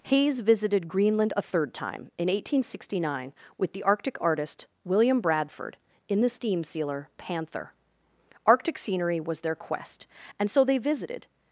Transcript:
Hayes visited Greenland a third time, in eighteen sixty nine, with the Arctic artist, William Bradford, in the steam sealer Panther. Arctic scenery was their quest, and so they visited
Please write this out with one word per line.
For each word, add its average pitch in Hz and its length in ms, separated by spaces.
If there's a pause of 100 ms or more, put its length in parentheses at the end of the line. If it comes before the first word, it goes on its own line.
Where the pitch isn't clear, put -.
Hayes 277 380
visited 202 480
Greenland 214 480
a 202 60
third 156 320
time, - 440
in 170 120
eighteen 247 340
sixty - 360
nine, 139 360 (240)
with - 160
the 196 100
Arctic 208 380
artist, 151 440 (200)
William 226 340
Bradford, 156 580 (300)
in 208 160
the 240 80
steam 185 340
sealer 143 540
Panther. 160 560 (720)
Arctic 247 320
scenery 175 420
was 156 220
their 160 140
quest, - 500 (320)
and 208 140
so 269 120
they 269 140
visited 240 480 (260)